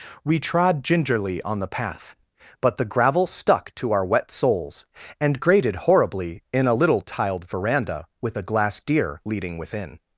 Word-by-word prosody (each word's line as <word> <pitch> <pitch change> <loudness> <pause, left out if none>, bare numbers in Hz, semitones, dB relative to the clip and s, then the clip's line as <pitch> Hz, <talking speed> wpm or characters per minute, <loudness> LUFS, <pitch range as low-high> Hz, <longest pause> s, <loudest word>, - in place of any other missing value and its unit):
We 160 +2 +2
trod 175 -1 +2
gingerly 120 - +1
on 105 0 -4
the 95 - -4
path, - - -7 0.4
but - - +2
the - - -1
gravel 180 +7 +3
stuck - - +1
to - - -4
our 100 -2 +2
wet 90 - 0
soles, - - 0 0.3
and 145 -3 +1
grated 190 +6 +4
horribly 95 - +2
in 130 +1 +2
a 120 - +4
little 115 - +4
tiled 95 -3 -4
veranda 90 - -2
with 115 -3 -4
a 105 - -4
glass 105 +1 0
deer 145 - -1
leading 100 -5 -5
within. 80 -1 -9
110 Hz, 165 wpm, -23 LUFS, 95-150 Hz, 0.4 s, grated